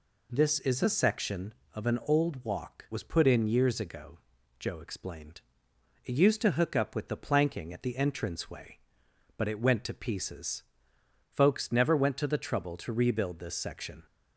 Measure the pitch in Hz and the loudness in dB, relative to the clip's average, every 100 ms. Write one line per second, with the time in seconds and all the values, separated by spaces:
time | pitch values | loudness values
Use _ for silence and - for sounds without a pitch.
0 | _ _ _ 120 151 - 135 127 110 - | _ _ _ 2 2 2 -2 0 0 2
1 | 120 - - 95 98 - _ 110 113 120 | 0 0 -6 -4 -6 -12 _ -4 -2 -2
2 | - 156 165 139 113 92 76 - - 110 | 2 2 2 -4 -4 -4 -4 -16 -10 -10
3 | - 165 139 120 107 120 127 117 92 76 | 0 4 6 4 2 2 2 0 -6 -8
4 | 73 71 _ _ _ _ 110 82 76 - | -16 -20 _ _ _ _ -6 -6 -12 -10
5 | 95 80 76 - _ _ _ _ _ _ | -10 -10 -14 -18 _ _ _ _ _ _
6 | - 127 202 214 208 139 170 127 107 113 | -6 4 4 6 0 2 0 0 0 -4
7 | - 104 - 143 143 - 80 87 127 120 | -4 -8 2 2 2 -2 -8 -6 -6 -2
8 | 143 - 104 82 - - - - _ _ | -2 0 -4 -4 -10 -14 -16 -20 _ _
9 | _ _ _ - 107 107 123 120 - - | _ _ _ -4 -4 2 2 2 -2 -8
10 | - 98 - 71 - - _ _ _ _ | -4 -4 -6 -8 -10 -10 _ _ _ _
11 | _ _ _ - 143 - - 120 127 156 | _ _ _ 4 4 4 0 2 4 4
12 | 139 131 139 147 - 110 87 87 - 113 | 2 0 -2 -2 -2 -4 -4 -8 -4 2
13 | 120 107 92 85 85 - 85 - - 82 | 2 2 -2 -4 -10 -8 -8 -8 -12 -12
14 | - _ _ | -20 _ _